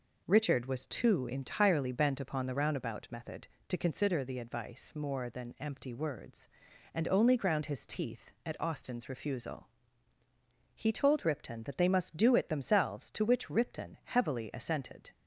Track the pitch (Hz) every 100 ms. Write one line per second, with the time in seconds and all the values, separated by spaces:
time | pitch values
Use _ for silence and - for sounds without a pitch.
0 | _ _ - 208 - 131 127 127 - -
1 | 233 175 123 135 131 - 208 160 131 127
2 | 147 135 135 135 127 127 151 139 117 107
3 | - 117 - 92 - _ _ 175 170 -
4 | 202 170 131 127 117 123 113 127 - 151
5 | 147 135 123 127 120 - 147 135 135 120
6 | 151 110 65 - - _ - - - -
7 | 160 190 240 254 185 156 156 139 - -
8 | 131 113 - _ 165 - 165 147 - 120
9 | - 127 151 131 - 69 - _ _ _
10 | _ _ _ _ _ _ _ _ 220 220
11 | 277 302 165 147 - 117 110 - 180 185
12 | - 156 226 233 - 151 - 208 123 104
13 | - - 214 247 - 160 240 - 90 -
14 | - 247 180 123 113 - - 156 - -
15 | - _